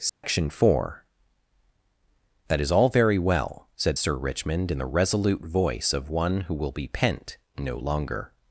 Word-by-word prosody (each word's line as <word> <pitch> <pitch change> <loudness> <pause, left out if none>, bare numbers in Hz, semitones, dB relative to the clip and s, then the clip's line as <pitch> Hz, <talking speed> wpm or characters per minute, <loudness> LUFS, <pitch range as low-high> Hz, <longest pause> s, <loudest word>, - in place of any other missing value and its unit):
Section 80 -5 -1
four - - +2 1.4
"That 80 -2 +1
is 70 - -1
all 125 - +7
very 115 -6 +4
well," 90 -1 -1
said - - 0
Sir - - +1
Richmond 80 +7 -3
in 80 - -2
the 65 - -4
resolute 95 +8 +1
voice 90 +2 0
of 70 +2 -4
one 85 +4 0
who 85 -2 -6
will 75 -2 -4
be 70 -1 -7
pent - - -2 0.2
no 70 - -5
longer. 75 -1 -4
80 Hz, 155 wpm, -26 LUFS, 75-95 Hz, 1.4 s, all